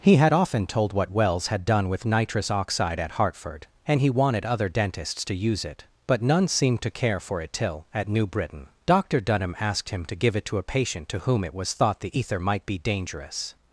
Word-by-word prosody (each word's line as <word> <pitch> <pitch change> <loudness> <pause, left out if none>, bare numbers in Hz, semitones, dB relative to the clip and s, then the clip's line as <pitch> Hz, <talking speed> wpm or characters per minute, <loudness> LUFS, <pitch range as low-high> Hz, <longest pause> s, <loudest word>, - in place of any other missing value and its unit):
He 195 0 +9
had 155 +2 +7
often 155 - +3
told 105 +2 0
what 95 -2 0
Wells 100 -5 +2
had 105 -4 -2
done 105 0 +3
with 95 +5 -3
nitrous 110 -2 +1
oxide 100 -3 -1
at 80 -2 -4
Hartford, - - -3 0.2
and 150 -3 +3
he 140 - +5
wanted 130 -5 +2
other 115 -4 0
dentists 95 +1 -2
to - - -3
use 110 0 -1
it, - - -12 0.2
but 125 -3 +2
none 160 +9 +4
seemed 135 -8 +3
to - - -2
care - - -1
for - - -5
it - - -10
till, 75 +1 -3
at 105 -2 -2
New 110 +1 +1
Britain, 80 -8 -6 0.2
Doctor 180 -5 +4
Dunham 100 -6 0
asked 105 -4 -1
him 85 - -6
to - - -7
give 115 +5 +2
it 105 - -2
to 105 - -3
a 95 - -2
patient 95 - -2
to - - -4
whom 125 -6 +1
it 90 - -7
was 95 0 -3
thought - - +2
the - - -4
ether 110 -6 -1
might 100 +1 -1
be 100 -3 -4
dangerous. 95 +1 -4
105 Hz, 225 wpm, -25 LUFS, 95-120 Hz, 0.2 s, He